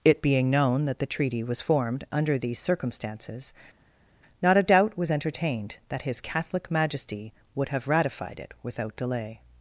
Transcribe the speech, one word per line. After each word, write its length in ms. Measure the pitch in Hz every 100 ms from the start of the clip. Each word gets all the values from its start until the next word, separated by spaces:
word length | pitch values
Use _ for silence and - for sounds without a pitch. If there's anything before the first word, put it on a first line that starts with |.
It 200 | 160 156
being 260 | 147 135 127
known 360 | 139 135 127
that 120 | 147 127
the 80 |
treaty 380 | 139 - 135 117
was 180 | 117 120
formed 440 | - 151 117 131 -
under 280 | 147 156 135
these 200 | 123 120
circumstances, 920 | - 180 127 - 107 107 - 113 131 - - _ _ _ _ _ _ _
not 160 | 180 190
a 40 |
doubt 360 | 190 185 214 -
was 120 | 165
entertained 680 | 147 156 - 165 117 101 - _
that 140 | 135
His 180 | 139 120
Catholic 500 | - 160 - 185 -
Majesty 640 | 160 156 147 - 104 110 _ _
would 160 | - 139
have 180 | 139 135
ratified 500 | 160 147 - - -
it 140 | - -
without 320 | 123 - 110 -
delay. 440 | 123 123 107 110 - -